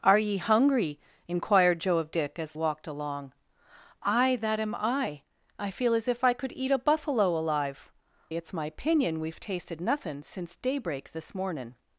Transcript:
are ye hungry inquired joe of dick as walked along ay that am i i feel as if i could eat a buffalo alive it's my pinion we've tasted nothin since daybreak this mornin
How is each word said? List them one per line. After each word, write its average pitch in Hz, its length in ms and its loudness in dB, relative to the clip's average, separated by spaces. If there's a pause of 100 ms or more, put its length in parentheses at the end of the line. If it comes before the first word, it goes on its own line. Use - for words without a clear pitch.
are 196 140 6
ye 208 200 0
hungry 220 600 2 (280)
inquired 180 520 4
joe 175 200 2
of 156 100 -4
dick 151 300 -2
as 156 140 -6
walked 156 340 -4
along 143 460 -6 (680)
ay 247 340 2
that 214 240 -2
am 214 140 -2
i 220 480 -2 (360)
i 202 120 -4
feel 233 240 0
as 226 120 0
if 240 160 -2
i 247 120 4
could 254 180 -6
eat 262 180 -4
a 269 80 4
buffalo 240 580 2
alive 151 540 -2 (380)
it's 165 260 -6
my 156 160 -4
pinion 240 500 0
we've 160 200 -6
tasted 175 420 -6
nothin 180 400 -4
since - 340 -10
daybreak 226 560 -4
this - 220 -10
mornin 160 400 -6 (240)